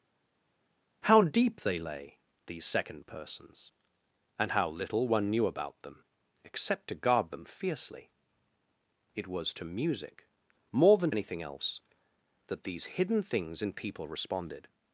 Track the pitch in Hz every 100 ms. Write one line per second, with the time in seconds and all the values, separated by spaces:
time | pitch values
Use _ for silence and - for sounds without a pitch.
0 | _ _ _ _ _ _ _ _ _ _
1 | - 226 175 226 247 - 101 87 80 73
2 | 71 _ _ _ - 85 - 110 - 76
3 | - 80 76 - 78 - - _ _ _
4 | _ _ _ - 107 101 85 82 95 107
5 | 123 110 101 113 101 76 71 - 71 71
6 | _ _ _ _ - - - 202 - 87
7 | 123 120 82 71 - - 185 151 - 65
8 | - _ _ _ _ _ _ _ _ _
9 | _ - 92 90 82 - 85 92 165 110
10 | - - _ _ _ _ _ 117 175 208
11 | 170 107 - 85 78 69 - - _ _
12 | _ _ _ _ - 92 - 85 - -
13 | 185 220 - 110 80 82 104 - 107 -
14 | 76 78 - 95 85 69 - _ _